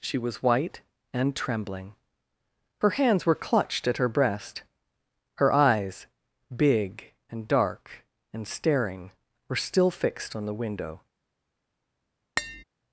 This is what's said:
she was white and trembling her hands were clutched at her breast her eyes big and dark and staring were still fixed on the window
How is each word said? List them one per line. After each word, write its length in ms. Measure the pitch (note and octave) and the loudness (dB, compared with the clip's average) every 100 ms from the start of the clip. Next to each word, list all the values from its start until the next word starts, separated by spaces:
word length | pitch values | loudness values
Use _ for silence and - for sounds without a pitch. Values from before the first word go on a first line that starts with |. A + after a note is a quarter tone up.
she 160 | - C3 | -4 -2
was 260 | A#2+ - | -4 0
white 380 | B2 A#2+ E3+ - _ _ _ | 2 2 0 -10 _ _ _
and 220 | B2 C3+ | 0 0
trembling 580 | C3+ - A2+ G2 F#2+ F#2+ - _ _ _ _ _ _ _ _ | 0 -4 -2 -4 -6 -10 -16 _ _ _ _ _ _ _ _
her 120 | D#4 | -6
hands 340 | - C4 G3 | 0 2 4
were 100 | - | 2
clutched 520 | D#3 - A3 - - - | 0 2 0 0 -4 -2
at 100 | A#2+ | 0
her 120 | B2+ | 0
breast 540 | A2+ B2+ G#2 - - - _ _ _ _ _ _ | 2 2 0 -10 -16 -18 _ _ _ _ _ _
her 180 | - C3+ | 0 4
eyes 540 | C#3+ C#3 A2 G2 - - _ _ _ _ | 6 6 4 -2 -8 -20 _ _ _ _
big 600 | A#2+ D3 A2+ G2 G2+ - _ _ | 2 4 4 0 -6 -20 _ _
and 180 | A#2 A2 | -10 0
dark 580 | C#3 F#2+ G2 - - _ _ _ | 2 2 -2 -16 -20 _ _ _
and 140 | A2+ G#2+ | -10 -10
staring 640 | - E3 C#3+ G#2+ F#2 F2+ _ _ _ _ | -2 0 2 0 -4 -14 _ _ _ _
were 80 | |
still 360 | B2 - F#3 F#3 | -6 0 2 2
fixed 440 | - A#2+ - - | 2 -2 -2 -10
on 100 | A2 | -6
the 80 | G#2 | -6
window 480 | G#2+ A2+ G2+ E2 D#2+ _ _ _ _ _ _ _ _ _ _ _ _ _ - A#5+ A#5+ - _ _ | -4 -4 -4 -6 -10 _ _ _ _ _ _ _ _ _ _ _ _ _ -6 -4 -16 -20 _ _